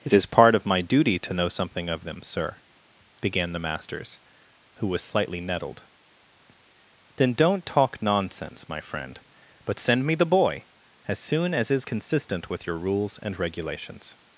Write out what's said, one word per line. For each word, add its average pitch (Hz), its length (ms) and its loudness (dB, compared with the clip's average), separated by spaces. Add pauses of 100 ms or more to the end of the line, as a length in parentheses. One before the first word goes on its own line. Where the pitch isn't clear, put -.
"It - 100 4
is 101 120 8
part 117 300 8
of 101 100 0
my 95 160 2
duty 120 380 2
to - 140 -6
know 87 140 2
something 90 400 -4
of 82 160 -6
them, 82 200 -12
sir," - 340 -6 (640)
began 90 300 0
the 85 80 -4
masters, - 600 -6 (560)
who 110 120 -4
was 90 160 -2
slightly 95 360 -2
nettled. 87 440 -6 (1300)
"Then 127 160 4
don't 170 320 4
talk - 360 2
nonsense, 101 680 -2
my 78 140 -8
friend, 69 380 -10 (460)
but 104 120 -2
send 123 280 2
me 156 100 0
the 165 100 2
boy, 160 400 0 (420)
as 98 120 -2
soon 170 340 -2
as 117 160 0
is 135 160 2
consistent 107 680 -4
with - 180 -6
your 85 120 -2
rules 98 400 -2
and 101 200 -6
regulations." 82 760 -6 (220)